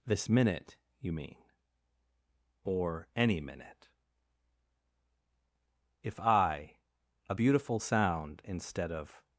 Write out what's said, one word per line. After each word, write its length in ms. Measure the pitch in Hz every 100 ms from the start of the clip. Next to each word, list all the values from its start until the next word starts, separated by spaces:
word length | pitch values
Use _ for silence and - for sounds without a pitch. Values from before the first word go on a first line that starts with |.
This 220 | - 104 -
minute, 500 | 117 117 82 - - _ _
you 120 | 90
mean? 260 | 80 71 - _ _ _ _ _ _ _ _ _ _ _ _
Or 440 | 95 92 87 82 -
any 240 | - 120 87
minute? 500 | 69 67 - - - _ _ _ _ _ _ _ _ _ _ _ _ _ _ _ _ _ _ _ _ _
If 160 | 110 -
I 580 | 113 107 87 76 78 _ _ _ _ _ -
a 60 |
Beautiful 480 | 98 120 139 - 113
Sound 640 | - 110 98 82 76 76
instead 460 | - 90 - - 85
of 340 | 80 73 - _